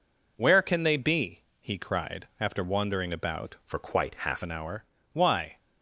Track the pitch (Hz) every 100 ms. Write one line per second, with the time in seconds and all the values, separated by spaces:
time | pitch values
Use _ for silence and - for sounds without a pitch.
0 | _ _ _ - 123 190 - 170 160 151
1 | 127 165 92 - _ _ - 101 - 90
2 | - 82 - _ 104 - 90 101 104 98
3 | 90 82 85 80 - - _ - - 92
4 | 73 - 76 67 87 82 80 104 _ _
5 | _ 156 175 101 76 - _ _